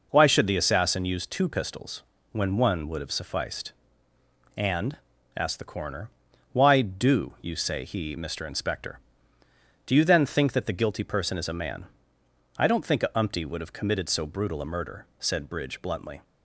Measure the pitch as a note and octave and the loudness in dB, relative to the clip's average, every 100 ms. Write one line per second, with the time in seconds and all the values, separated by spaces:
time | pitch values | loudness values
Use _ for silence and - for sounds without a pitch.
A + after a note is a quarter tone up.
0 | _ C#3+ D3+ - G2+ F#2+ - G2 F2+ F#2+ | _ 6 8 6 4 2 2 2 2 0
1 | F2+ F2+ - - F#2 - E2 - - - | 0 -2 -4 -4 -2 -2 -4 -8 -12 -14
2 | _ _ _ A2 G2 G2+ A#2+ F2 D2+ D#2 | _ _ _ -2 0 4 2 2 -2 -6
3 | C#2 - - F2+ A1+ - - _ _ _ | -6 -8 -4 -4 -4 -8 -14 _ _ _
4 | _ _ _ _ _ - G2+ F2 A2 D#3 | _ _ _ _ _ -4 -2 0 -4 -6
5 | _ _ _ - E2 - - - D2+ C#2 | _ _ _ -6 -4 -6 -10 -8 -8 -8
6 | A2 _ _ _ _ A#2+ C#3 C#3 G#2+ F#2+ | -12 _ _ _ _ 4 6 6 2 2
7 | B2 B2 C2+ - - D#2+ - D2+ B1+ G2 | 4 4 0 -8 -8 -6 -4 -4 -4 -4
8 | D#2 D2 E2 - D#2 - - D2 - - | -4 -6 -8 -8 -8 -4 -4 -4 -8 -14
9 | _ _ _ _ _ _ _ _ - C3+ | _ _ _ _ _ _ _ _ 4 4
10 | D#3+ F3 C#3 - C#3+ B2+ - F2 A2+ - | 8 6 6 2 2 2 -2 0 0 0
11 | G2+ G#2 F2+ F2+ D#2+ E2+ D#2+ G1+ - _ | -2 -2 -2 -4 -4 -6 -6 -8 -12 _
12 | _ _ _ _ _ - D3 A3+ - C#3 | _ _ _ _ _ -2 2 2 0 0
13 | - A2+ G#2+ F2 D#2 E2 E2 - G#2 G2+ | 0 0 -2 -2 -6 -6 -8 -4 -2 -2
14 | E2+ - D#2 G2 G#2 D#2 D2 F2 D#2+ G#2 | -2 -4 -4 -4 -4 -4 -6 -6 -6 -12
15 | - _ - E2+ C#2+ E2+ C2 - F2+ E2 | -18 _ -4 -4 -4 -8 -8 -8 -6 -6
16 | G1+ C#2+ _ _ | -8 -16 _ _